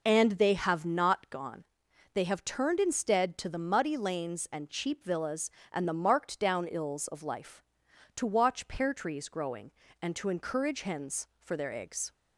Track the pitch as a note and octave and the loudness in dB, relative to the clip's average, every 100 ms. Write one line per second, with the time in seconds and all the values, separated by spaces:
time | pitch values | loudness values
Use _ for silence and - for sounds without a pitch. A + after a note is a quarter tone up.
0 | A3 A3 A3+ G3 G3+ F#3 F#3+ E3+ E3+ E3+ | 6 6 6 6 4 6 2 2 0 2
1 | F3 F#3+ - C3+ C3+ - - _ _ _ | 4 2 -2 -10 -10 -12 -20 _ _ _
2 | _ G3 F3+ G3 - - C#4 F4 F#4+ - | _ -2 0 -2 -4 -2 0 2 2 2
3 | - F#3+ F3+ - F3+ E3+ E3+ G#3 C4+ D4 | 2 2 2 -2 -6 -4 2 2 2 -2
4 | G3 F3+ E3+ E3+ - D3+ D3 - C4+ D4 | -2 -2 -4 -6 -8 -8 -8 -6 -4 -4
5 | - E3 D#3 D#3 - - - - F3 E3 | -2 -2 -2 -4 -8 -10 -8 -2 -2 0
6 | F#3 C4+ - - G3 F#3 F3 E3+ D3+ D3 | 2 2 0 -2 0 0 -2 -4 -4 -6
7 | - D3 D3+ A#2+ - - _ _ _ - | -8 -6 -6 -6 -10 -20 _ _ _ -20
8 | - - A#3 G#3+ B3 - - - C4+ C4+ | -16 -4 0 4 4 2 -10 -2 -2 0
9 | F3 C#3+ - D#3+ C#3+ A2+ G#2 _ _ _ | -6 -6 -8 -4 -4 -4 -12 _ _ _
10 | F3 E3 G3+ F3 - B3+ C#4+ C#4+ - D#3 | -6 -2 -2 -2 -2 -2 0 -2 -6 -6
11 | C#3 - - _ - D#3+ C#3+ A#2 F#2 - | -6 -8 -10 _ -8 -4 -4 -6 -8 -8
12 | - _ _ | -8 _ _